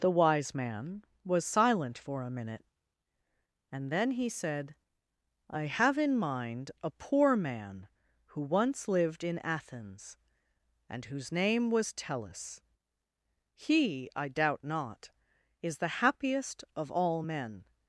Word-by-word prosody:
The 185 - +7
wise 155 -6 +4
man 130 - -6 0.2
was 180 -4 +2
silent 215 - +4
for 135 0 -7
a 125 0 -7
minute, 110 -3 -8 1.1
and 135 +1 -7
then 215 +10 +2
he 250 -2 0
said," 150 -10 -4 0.8
I 155 0 -4
have 265 - +4
in 285 -4 +3
mind 130 - -3
a 160 - -3
poor 280 - +4
man 105 - -5 0.5
who 150 - -5
once 200 - +1
lived 170 -4 +1
in 170 0 -2
Athens 120 -11 -7 0.7
and 120 +1 -9
whose 135 +1 -8
name 215 +7 +3
was 225 -2 +2
Tellus. - - -7 0.9
He, 245 - +2
I 145 - -2
doubt 150 +1 +1
not, 145 - -6 0.5
is 165 -3 -4
the 170 - -2
happiest 270 +1 +2
of 155 -2 -5
all 175 -2 +1
men." 135 - -6
160 Hz, 130 wpm, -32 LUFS, 130-210 Hz, 1.1 s, The